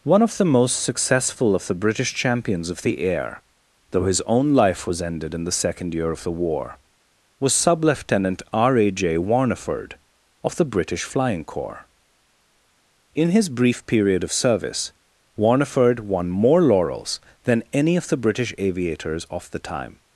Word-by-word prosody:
One 185 +9 +5
of 230 - 0
the 205 - +4
most 125 -5 +4
successful 130 -5 +2
of 90 - -4
the - - -2
British 110 +7 -1
champions 115 -9 -1
of 90 - -8
the - - -2
air, - - -3 0.5
though 90 0 0
his 95 -1 +3
own 135 +6 +2
life 95 -8 +3
was 90 - -3
ended 85 -2 -6
in 85 - -6
the 90 - -5
second 90 -1 -2
year 80 0 -2
of 80 - -8
the 90 - -4
war, 85 -1 -4 0.6
was 135 -2 +3
sub 170 +3 +4
Lieutenant 95 - +1
R 115 +3 +3
A 105 -1 +4
J 95 -4 -1
Warneford, 115 +7 -1 0.5
of - - -3
the - - +2
British - - -3
Flying 125 - -2
Corps. - - -10 1.3
In 160 +3 +2
his 220 +3 +4
brief 125 -3 0
period 100 -6 +2
of - - -4
service - - 0 0.5
Warneford 120 +1 +3
won 95 -5 -3
more 160 - +5
laurels - - +1 0.2
than 115 -2 +1
any 155 +5 +2
of 175 - -2
the 160 - +1
British 110 -2 -1
aviators 85 -4 -4
of - - -10
the - - -7
time. - - -10
110 Hz, 165 wpm, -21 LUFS, 90-130 Hz, 1.3 s, One